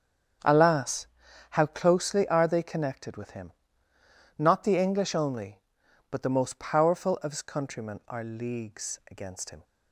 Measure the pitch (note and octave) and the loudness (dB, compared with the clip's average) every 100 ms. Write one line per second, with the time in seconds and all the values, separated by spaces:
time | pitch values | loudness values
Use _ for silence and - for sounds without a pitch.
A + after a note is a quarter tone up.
0 | _ _ _ _ - D3+ E3+ D3+ A#2+ - | _ _ _ _ 4 6 6 4 -2 -8
1 | - _ _ - - - D3+ - F3 F3+ | -10 _ _ -20 -4 0 0 4 4 4
2 | - G3+ - E3 E3 E3+ E3 E3 C#3+ - | 2 -2 2 2 4 0 -2 -4 -4 -6
3 | - G#2+ G2+ - F2 _ _ _ _ _ | -14 -14 -14 -14 -14 _ _ _ _ _
4 | _ _ _ - D3+ F#3 A3 F3+ F#3 G3 | _ _ _ 2 4 4 2 2 2 0
5 | F#3+ E3+ D3 B2 G2+ G#2 _ _ _ _ | -2 -2 -2 -4 -10 -14 _ _ _ _
6 | _ C3 C3 C3 B2+ - - D#3 D#3+ F3 | _ -6 0 0 0 -4 -2 2 4 2
7 | F#3+ F#3 D3+ D3+ - D3+ C#3 - A2 G2+ | -2 -4 -4 -8 -8 -8 -6 -8 -10 -12
8 | _ A#2+ A2+ A2+ A#2+ A#2+ A2 - - - | _ -10 -8 -8 -6 -6 -8 -12 -12 -12
9 | - - F#2+ F#2 - D#2 _ _ _ | -14 -12 -12 -10 -14 -14 _ _ _